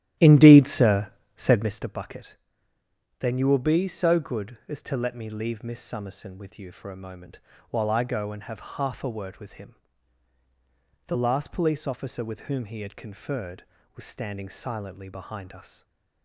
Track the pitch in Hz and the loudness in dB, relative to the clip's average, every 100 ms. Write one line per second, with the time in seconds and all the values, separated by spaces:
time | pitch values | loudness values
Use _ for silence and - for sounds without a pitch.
0 | _ _ 156 147 151 147 139 - 117 101 | _ _ 8 12 12 12 10 2 4 2
1 | 104 _ _ - - 110 110 - 110 107 | -2 _ _ -6 2 2 0 -6 -10 -10
2 | - 104 - - _ _ _ _ _ _ | -12 -16 -18 -20 _ _ _ _ _ _
3 | _ _ 127 127 135 139 139 165 190 - | _ _ -4 0 2 2 2 0 0 -2
4 | 170 170 - 117 101 123 - - - 131 | 2 2 0 -6 -8 -14 -12 -12 -6 -4
5 | 120 123 110 107 113 110 117 117 - 110 | -4 -6 -10 -6 -6 -6 -8 -8 -8 -8
6 | 101 - 101 95 98 - 92 - 101 95 | -10 -12 -14 -14 -16 -14 -16 -14 -14 -12
7 | 92 92 87 - _ - _ 117 107 113 | -14 -14 -18 -20 _ -20 _ -4 0 -2
8 | 123 117 104 104 - 110 - - 135 - | -2 -4 -6 -10 -12 -14 -12 -6 -6 -4
9 | 131 110 95 - 101 - 107 _ _ _ | -8 -8 -10 -14 -18 -18 -20 _ _ _
10 | _ _ _ _ _ _ _ _ _ _ | _ _ _ _ _ _ _ _ _ _
11 | - 123 120 135 - - 165 151 143 123 | -6 -2 0 0 -4 -2 -2 -2 -6 -8
12 | 127 - 113 110 - 135 107 110 104 - | -10 -8 -8 -10 -8 -8 -8 -10 -12 -12
13 | 110 98 - 135 92 90 _ _ _ - | -16 -14 -8 -8 -8 -14 _ _ _ -14
14 | - - 107 101 95 - 131 110 101 95 | -12 -10 -10 -10 -10 -10 -8 -8 -10 -14
15 | 95 95 - 104 92 87 - - _ _ | -16 -16 -12 -12 -12 -18 -18 -20 _ _
16 | _ _ | _ _